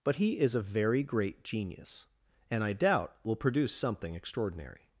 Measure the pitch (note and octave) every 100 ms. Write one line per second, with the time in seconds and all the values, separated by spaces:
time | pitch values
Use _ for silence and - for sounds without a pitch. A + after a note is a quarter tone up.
0 | - C#3+ G#3 A#3 C3 A#2+ G2 G#2 A2 B2+
1 | C#3 A#2 G2 - - A2 F#2+ - - -
2 | - _ _ _ _ A2+ G#2+ G2+ F#3+ D#3
3 | E2+ _ A2 A2+ C3+ C3 C#3 - C3 G#2
4 | E2+ E2+ - - G#2 F2 C2+ - _ _